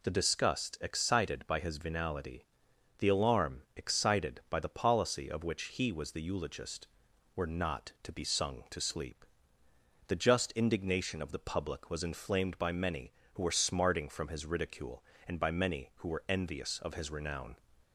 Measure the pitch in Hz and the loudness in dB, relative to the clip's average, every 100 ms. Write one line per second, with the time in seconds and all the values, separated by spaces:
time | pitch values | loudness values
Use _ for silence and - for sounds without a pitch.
0 | - 95 - - 113 71 - - - - | 0 2 2 2 2 0 -6 -8 -6 -2
1 | - 120 98 69 - 78 82 73 82 82 | 2 2 2 -4 0 0 0 -4 -4 -2
2 | 82 73 64 64 _ _ _ _ _ - | -2 -4 -6 -14 _ _ _ _ _ 2
3 | 101 98 110 113 76 64 - - - - | 4 6 6 4 2 -2 -14 -12 -2 2
4 | 110 104 78 69 - 80 - - 117 117 | 4 2 0 -8 -4 -2 -2 0 4 4
5 | 87 - 67 76 85 78 - - 127 78 | 2 -4 -4 -4 -2 -4 -6 -2 0 0
6 | 73 82 80 98 78 - - - - _ | -4 -4 -4 -2 -4 -6 -10 -10 -14 _
7 | _ _ _ - 85 82 82 65 - - | _ _ _ -4 -2 0 0 -2 -8 -14
8 | - - 73 - 73 62 - - - 82 | -12 -8 -2 0 0 -4 -10 -6 -4 -4
9 | 65 - - _ _ _ - - _ _ | -6 -10 -20 _ _ _ -20 -20 _ _
10 | - 90 120 123 - - 113 107 95 92 | -4 4 6 6 4 2 4 4 2 0
11 | - 80 73 76 - 87 73 69 - 82 | 0 -6 -6 -6 -2 -2 -2 -6 -4 -4
12 | 85 80 - 98 92 - 87 87 92 76 | -2 -4 0 2 2 0 -2 0 0 -2
13 | 62 _ - - 87 - - 92 90 85 | -8 _ -14 -2 0 2 2 4 4 4
14 | 73 - 80 80 78 82 80 - 67 - | -2 -6 -6 -6 -2 -2 -2 -4 -8 -10
15 | - - - 85 80 85 95 76 64 - | -16 -16 -8 -2 0 2 0 0 -8 -8
16 | 87 80 - 95 87 71 - - 80 80 | -4 -4 0 -2 0 -4 -6 -6 -6 -6
17 | 76 76 76 69 58 - _ - _ | -6 -6 -4 -6 -8 -14 _ -20 _